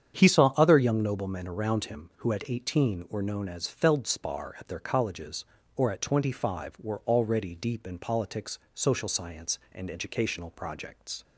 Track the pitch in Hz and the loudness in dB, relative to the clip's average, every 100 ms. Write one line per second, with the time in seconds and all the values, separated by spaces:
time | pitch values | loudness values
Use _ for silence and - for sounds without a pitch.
0 | _ - 185 - 135 - 160 151 120 110 | _ 6 8 10 6 6 8 8 6 2
1 | 107 101 95 95 90 87 110 110 - 76 | 0 -2 -4 -4 -6 -4 0 0 -2 -12
2 | 82 _ 120 104 - 120 - 151 131 90 | -16 _ -2 -2 -4 -6 0 2 2 0
3 | 87 107 98 104 98 87 - - 165 151 | -6 -4 -2 -4 -6 -6 -10 2 4 4
4 | 110 - - 73 73 - - 90 - 131 | 0 -6 -4 -6 -8 -12 -10 -10 -2 0
5 | 110 85 78 - - _ _ - 123 98 | 0 -4 -12 -12 -14 _ _ -2 0 0
6 | - 143 135 - 110 82 71 - 107 104 | -2 0 0 -2 -4 -4 -10 -10 -8 -6
7 | - 120 110 113 95 85 117 117 92 90 | 2 2 4 -2 -2 -6 -6 -6 -8 -10
8 | - 117 101 110 - - _ - 143 123 | -2 -2 -2 -8 -8 -14 _ -2 0 0
9 | 107 - 87 82 82 - _ - 92 90 | -2 -6 -8 -10 -8 -8 _ -10 -10 -8
10 | - - 110 - 85 - 85 73 - - | -6 -2 -2 -4 -10 -10 -10 -10 -14 -16
11 | - - _ | -14 -14 _